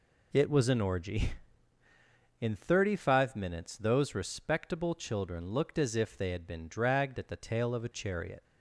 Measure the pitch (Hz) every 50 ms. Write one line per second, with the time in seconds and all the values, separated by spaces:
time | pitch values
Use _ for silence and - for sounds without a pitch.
0 | _ _ _ _ _ _ - 131 143 104 127 143 117 120 131 117 101 95 92 90
1 | 87 101 101 110 - - - - - _ _ _ _ _ _ _ _ _ _ _
2 | _ _ _ _ _ _ _ _ 120 110 107 - - - 170 190 196 208 208 -
3 | - 151 131 131 135 120 - 107 95 90 85 82 85 - - - - 110 120 139
4 | 147 - - 104 90 - - - - - 151 165 - _ 185 160 175 170 165 _
5 | - - 117 101 98 87 90 82 85 92 104 135 165 - _ 170 147 117 110 113
6 | 110 - - - 101 92 90 87 85 - 87 82 82 78 - 107 117 123 131 139
7 | 139 135 123 - - _ 104 - - - 113 113 120 120 120 120 113 120 _ -
8 | - 101 90 85 87 87 95 - _ _ _ _